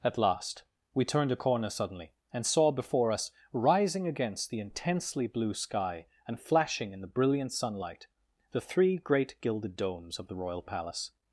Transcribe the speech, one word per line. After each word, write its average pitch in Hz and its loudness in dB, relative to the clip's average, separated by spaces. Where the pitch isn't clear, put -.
At 120 0
last - 0
we 127 4
turned 147 2
a 127 2
corner 117 0
suddenly, 90 -6
and 120 -2
saw 156 6
before 127 2
us, - -2
rising 180 4
against 123 -2
the 113 -4
intensely 131 -2
blue 110 0
sky 90 -4
and 117 -8
flashing 156 0
in 95 -10
the 90 -12
brilliant 135 2
sunlight, 98 -4
the 123 -2
three 185 2
great 139 0
gilded 107 -2
domes 90 -4
of 92 -12
the 92 -6
royal 90 -4
palace. - -8